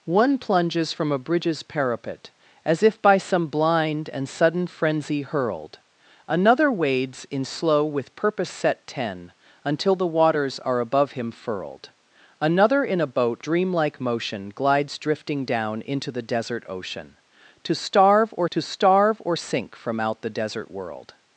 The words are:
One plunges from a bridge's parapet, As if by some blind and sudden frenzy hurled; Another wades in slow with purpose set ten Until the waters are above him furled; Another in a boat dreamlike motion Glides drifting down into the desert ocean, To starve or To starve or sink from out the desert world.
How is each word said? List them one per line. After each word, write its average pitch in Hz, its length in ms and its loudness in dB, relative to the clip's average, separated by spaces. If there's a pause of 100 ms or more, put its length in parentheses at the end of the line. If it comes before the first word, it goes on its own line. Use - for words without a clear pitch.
One 240 340 2
plunges 170 540 0
from 151 180 -2
a 139 80 0
bridge's 160 420 -2
parapet, 120 680 -4 (340)
As 160 160 2
if 214 180 4
by 196 200 6
some 175 260 0
blind 156 640 0
and 135 180 -6
sudden 170 380 2
frenzy 156 560 -2
hurled; 113 560 -4 (500)
Another 233 440 4
wades 135 540 -2
in 135 200 -4
slow 151 400 0
with 143 300 -6
purpose 208 340 -2
set - 380 -2
ten 90 460 -8 (300)
Until 151 320 0
the 180 120 -2
waters 160 520 2
are 127 200 -2
above 135 320 0
him 120 180 -6
furled; 87 640 -10 (480)
Another 196 440 4
in 185 160 0
a 160 60 2
boat 123 380 0
dreamlike 170 580 -2
motion 113 480 -4
Glides 139 500 0
drifting 147 460 -4
down 113 380 -4
into 139 280 -6
the 123 120 -6
desert 117 480 -4
ocean, 90 480 -12 (460)
To 165 120 -2
starve 208 600 4
or 175 120 0
To 165 120 -2
starve 202 640 2
or 170 100 0
sink 127 400 -6
from 113 240 -6
out 110 220 -2
the 117 80 -6
desert 107 420 -6
world. 85 440 -12 (220)